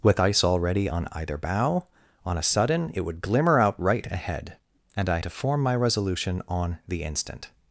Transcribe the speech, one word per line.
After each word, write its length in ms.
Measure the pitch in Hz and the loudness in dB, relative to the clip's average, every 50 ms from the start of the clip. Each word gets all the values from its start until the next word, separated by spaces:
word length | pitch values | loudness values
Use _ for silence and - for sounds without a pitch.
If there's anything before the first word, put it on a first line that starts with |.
| - | 6
With 160 | 107 98 - | 4 4 6
ice 240 | 92 101 101 - - | 2 2 2 2 2
already 460 | 90 90 87 85 87 92 101 101 92 | 4 4 4 2 2 2 0 0 0
on 180 | - 85 85 - | -2 -2 -4 -4
either 260 | - 82 80 76 76 | -6 -8 -6 -6 -6
bow, 480 | 78 - 80 92 104 120 143 175 180 - _ _ _ _ _ _ _ _ | -6 -4 -2 0 0 0 0 0 -2 -4 _ _ _ _ _ _ _ _
on 120 | 92 87 | -4 -4
a 60 | 82 80 | -2 -2
sudden 480 | - - 107 110 127 160 170 165 - - | 0 2 2 2 2 2 -2 -2 -4 -4
it 80 | 98 | -4
would 200 | 87 85 82 85 | -4 -4 -6 -6
glimmer 380 | - 92 107 131 160 170 156 127 | -2 0 2 2 4 4 6 6
out 200 | 110 104 - - | 4 4 2 2
right 260 | 87 92 110 110 - | 0 0 0 0 -2
ahead, 500 | - - 85 - - 82 - - - - _ _ _ _ _ _ _ _ | -6 -8 -6 -4 -6 -6 -6 -8 -12 -18 _ _ _ _ _ _ _ _
and 140 | 104 95 92 | -2 0 0
I 100 | 85 82 | 0 0
to 60 | 78 - | -2 -6
form 340 | - - - 135 143 143 | -8 -4 -2 0 0 2
my 120 | 139 127 123 | 2 2 2
resolution 680 | 120 123 120 - 107 101 95 90 - - 95 90 90 - - | 2 2 2 2 2 0 0 -2 -2 -2 -2 -2 -4 -4 -4
on 300 | 90 90 87 85 82 - _ | -2 -2 -2 -2 -4 -6 _
the 160 | - 92 82 | -6 -6 -4
instant. 460 | 78 78 76 - - - - - - - _ _ _ _ | -4 -6 -6 -6 -6 -8 -12 -14 -14 -18 _ _ _ _